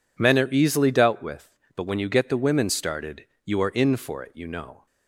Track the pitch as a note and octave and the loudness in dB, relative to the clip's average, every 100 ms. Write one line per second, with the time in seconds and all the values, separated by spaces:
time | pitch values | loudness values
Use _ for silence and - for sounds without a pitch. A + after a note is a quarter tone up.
0 | _ - A#2 C3+ C3+ C3+ D3+ C#3+ C#3 B2+ | _ 0 4 4 2 2 2 4 2 4
1 | A#2 G#2+ E2 D2 - _ _ - F2+ G2+ | 2 2 -10 -12 -18 _ _ -10 -4 -4
2 | G2+ B2+ - B2 C3+ D3+ G#2 - E2 D#2 | 0 0 0 -2 0 0 0 -2 -6 -6
3 | D2+ D2 - _ - G2+ G2 A#2 C3+ B2+ | -10 -14 -20 _ -4 -2 0 2 0 0
4 | - C#2 B1+ D#2 E2+ E2 C#2+ - _ _ | -6 -10 -12 -14 -10 -10 -12 -18 _ _